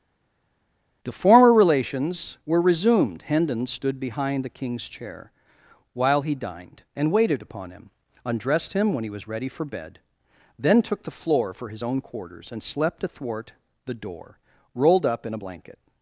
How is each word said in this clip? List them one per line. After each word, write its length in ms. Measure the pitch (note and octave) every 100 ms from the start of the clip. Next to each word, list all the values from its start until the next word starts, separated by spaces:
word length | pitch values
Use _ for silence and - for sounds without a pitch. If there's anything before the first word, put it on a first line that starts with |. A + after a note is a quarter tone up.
| _ _ _ _ _ _ _ _ _ _
The 80 | -
former 400 | - F#3 A#3 B3
relations 840 | A3+ F#3 C#3+ A#2+ C3 D3+ F3+ - - -
were 160 | E3+
resumed; 640 | F3+ E3 G#3 A3+ B2 E2
Hendon 420 | - D3+ E3 A#2 B2+
stood 320 | - C3+ C3+
behind 460 | C3 A2 C#3 C#3
the 120 | B2+ -
King's 320 | B2+ A#2+ -
chair, 440 | - A2+ E2+ - _ _ _ _ _ _
while 280 | A#2+ C3 C#3+
he 140 | D3 C#3
dined, 480 | G#2+ F2 F2+ - _
and 160 | - D3+
waited 320 | G3+ A3+ C#3
upon 300 | - G2+ F#2
him; 180 | F2+ F2 _ _ _
undressed 500 | B2 A#2 B2+ D#3+ -
him 200 | F#3+ G#3+
when 80 | C#3
he 80 | A2
was 160 | G2+ G#2+
ready 220 | A2 B2+
for 160 | -
bed; 340 | D3 G2+ D#2+ - _ _ _ _ _ -
then 200 | C3+ A3+
took 220 | - -
the 80 | -
floor 440 | - - C#3+ G2+
for 160 | F#2 A2+
his 140 | A2
own 200 | A#2+ C3
quarters, 500 | - A2+ F2 F2 -
and 100 | A2
slept 400 | - C#3+ D#3+ _
athwart 520 | F#3 - B2+ A2 - _ _ _ -
the 80 |
door, 440 | A#2 G#2 E2+ - - _ _ _
rolled 320 | B2 D3 F3+ D3
up 180 | A#2
in 80 | A2+
a 60 | G#2+
blanket. 420 | F#2+ F2 - - _ _